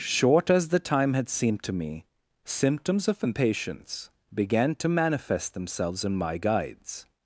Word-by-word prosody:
Short 150 Hz, +8 st, +4 dB
as 180 Hz, -3 st, +5 dB
the 180 Hz, +1 st, +3 dB
time 135 Hz, -5 st, +1 dB
had 130 Hz, -2 st, -1 dB
seemed 110 Hz, -4 st, 0 dB
to -, -, -5 dB
me, 80 Hz, -3 st, -6 dB, 0.4 s
symptoms 150 Hz, +8 st, 0 dB
of 215 Hz, +1 st, -1 dB
impatience 120 Hz, -, -2 dB, 0.2 s
began 115 Hz, +8 st, +2 dB
to 165 Hz, -, -1 dB
manifest 165 Hz, -5 st, 0 dB
themselves' 90 Hz, 0 st, -4 dB
in 100 Hz, -1 st, -1 dB
my 85 Hz, -2 st, -3 dB
guides. 105 Hz, 0 st, -3 dB
125 Hz, 150 wpm, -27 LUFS, 95-160 Hz, 0.4 s, as